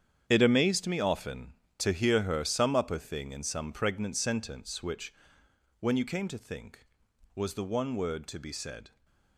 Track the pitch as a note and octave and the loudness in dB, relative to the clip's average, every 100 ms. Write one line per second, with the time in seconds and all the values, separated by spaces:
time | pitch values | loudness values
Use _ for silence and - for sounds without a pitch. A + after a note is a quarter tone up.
0 | _ _ _ A#2 A#2+ B2 F3 F#3 F3+ F3 | _ _ _ 8 8 8 4 2 -2 0
1 | G2 E2+ - B1+ B1 - _ - G#2 E2+ | 2 2 -2 -10 -12 -20 _ -2 0 2
2 | A#2 A#2 F#2+ D#2 D2+ - B2 C3+ - E2 | 4 4 4 -2 -2 0 2 2 0 -6
3 | - D2+ C2+ C#2 D2+ E2 D#2 - G#2+ G2 | -6 -8 -8 -8 -6 -6 -6 -2 -2 -2
4 | G#2 - A#2+ A#2 - C2 - - F2+ D#2+ | -6 -4 -2 -2 -6 -12 -12 -8 -6 -6
5 | - _ _ _ _ _ _ _ A#2 B2+ | -10 _ _ _ _ _ _ _ 0 0
6 | - F3 G3 A#2 - E2 A1+ - _ _ | 0 -4 -6 -8 -10 -12 -12 -20 _ _
7 | _ _ _ - G2 G#2 F#2+ A#2 C3+ A2+ | _ _ _ -6 -4 -4 -4 -2 -2 -2
8 | F2 D#2+ D2+ E2 D2+ - - A1+ - _ | -2 -4 -8 -12 -10 -10 -10 -12 -16 _
9 | _ _ _ | _ _ _